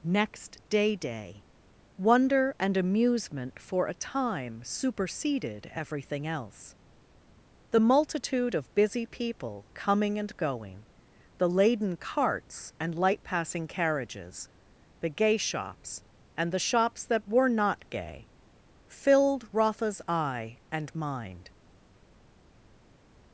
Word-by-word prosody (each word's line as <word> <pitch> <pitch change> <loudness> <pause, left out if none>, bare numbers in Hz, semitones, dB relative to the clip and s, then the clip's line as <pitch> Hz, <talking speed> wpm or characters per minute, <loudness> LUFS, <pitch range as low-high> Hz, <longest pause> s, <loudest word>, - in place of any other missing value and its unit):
Next 205 +6 -1
day 210 0 +3
day, 110 - -9 0.5
wonder 265 +6 +5
and 195 +1 +1
amusement 190 - +1
for 185 -1 -1
a - - -4
time 160 - -4
superseded 200 - -3
everything 150 -2 -6
else. 155 -9 -7 1.0
The 225 - +5
multitude 255 0 +3
of 140 - -4
busy 215 +3 +3
people 130 - -7
coming 205 +1 +1
and 210 0 -5
going, 110 - -5 0.5
the 180 -1 +3
laden 200 -1 +3
carts - - -2
and 165 +1 -3
light 190 +3 +2
passing 170 -2 -3
carriages, 130 - -3 0.5
the 165 - -2
gay 215 +7 +4
shops, 210 - -4 0.3
and 165 +2 -1
the 185 - 0
shops 235 -1 +2
that 225 -3 0
were 250 +5 +5
not 210 -5 +1
gay, - - -9 0.6
filled 275 -3 +4
Rotha's 220 -1 +1
eye 130 -8 -2
and 155 -3 -4
mind. 120 - -7
190 Hz, 110 wpm, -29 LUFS, 145-230 Hz, 1.0 s, wonder